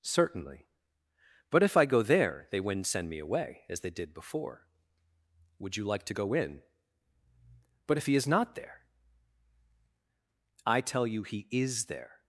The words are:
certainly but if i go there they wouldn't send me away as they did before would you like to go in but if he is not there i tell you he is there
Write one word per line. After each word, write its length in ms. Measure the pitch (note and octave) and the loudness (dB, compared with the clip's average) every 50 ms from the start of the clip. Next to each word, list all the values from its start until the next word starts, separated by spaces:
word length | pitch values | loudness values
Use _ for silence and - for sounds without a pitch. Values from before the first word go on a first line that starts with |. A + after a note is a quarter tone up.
certainly 640 | - - - F3 E3+ - - F#2 D2+ C#2 C#2 - - _ _ _ _ _ _ _ _ _ _ _ _ _ _ _ _ _ | -6 0 2 2 2 2 0 -10 -10 -10 -14 -16 -20 _ _ _ _ _ _ _ _ _ _ _ _ _ _ _ _ _
but 140 | - E3+ G3+ | 4 4 4
if 140 | G3 - | 6 6
i 80 | F3 D3 | 4 6
go 160 | C#3 C3 A#2 | 6 4 2
there 460 | A2 G#2 D3+ F#3+ C#3+ F2 D2 C#2+ - _ | 6 6 4 4 4 2 0 -6 -8 _
they 80 | - F#2+ | -4 -2
wouldn't 280 | F#2+ G#2 G2 G2 F#2 | 0 0 -2 -2 -2
send 220 | - - F#2+ F2 D#2+ | -2 -4 -4 -4 -4
me 100 | D#2+ D#2 | -8 -8
away 460 | D2+ D#2 G#2+ E3 D#3+ - - - _ - | -6 -4 -4 -4 -4 -6 -10 -16 _ -12
as 120 | F2+ - | -10 -8
they 80 | - F2+ | -8 -8
did 240 | E2 - E2+ D2+ D2+ | -8 -8 -10 -10 -12
before 540 | D#2+ - - - D#3 D3+ - - - _ _ _ _ _ _ _ _ _ _ _ _ _ _ _ _ _ _ _ _ | -18 -14 -8 -8 -8 -8 -8 -12 -16 _ _ _ _ _ _ _ _ _ _ _ _ _ _ _ _ _ _ _ _
would 180 | G2+ G2 G2 | -10 -8 -6
you 80 | G#2+ G#2 | -4 -2
like 200 | G2+ G#2 G2+ - | -2 -2 -2 -4
to 80 | - | -6
go 220 | G2+ G#2 G2+ G2 A#2+ | -4 -2 -2 0 0
in 300 | E3 G2+ D2 D2 C2+ _ _ _ _ _ _ _ _ _ _ _ _ _ _ _ _ _ - - - _ _ _ _ _ | 0 0 -2 -6 -14 _ _ _ _ _ _ _ _ _ _ _ _ _ _ _ _ _ -20 -20 -20 _ _ _ _ _
but 120 | - D3+ | 0 0
if 80 | D3 - | 0 2
he 100 | C#3+ C#3 | 2 2
is 100 | C#3 B2+ | 2 4
not 300 | C#3 D#3+ G3+ A#3+ - - | 4 2 2 2 -2 -6
there 320 | - - - - - _ _ _ _ _ _ _ _ _ _ _ _ _ _ _ _ _ _ _ _ _ _ _ _ _ _ _ _ _ _ _ _ _ _ _ _ _ | -14 -14 -14 -20 -20 _ _ _ _ _ _ _ _ _ _ _ _ _ _ _ _ _ _ _ _ _ _ _ _ _ _ _ _ _ _ _ _ _ _ _ _ _
i 160 | A2 A2+ B2+ | 2 2 2
tell 240 | C3 - - B2+ A#2+ | 0 0 -2 -2 -2
you 180 | A#2 A2 A2 G2 | 0 -2 -4 -6
he 240 | - - G#2 G2+ _ | -6 -8 -10 -8 _
is 340 | - B2+ C3 C3 B2+ A2 - | -2 0 0 0 -2 -6 -6
there 320 | - D#2 B1 A#1+ - - _ _ | -8 -10 -12 -12 -16 -20 _ _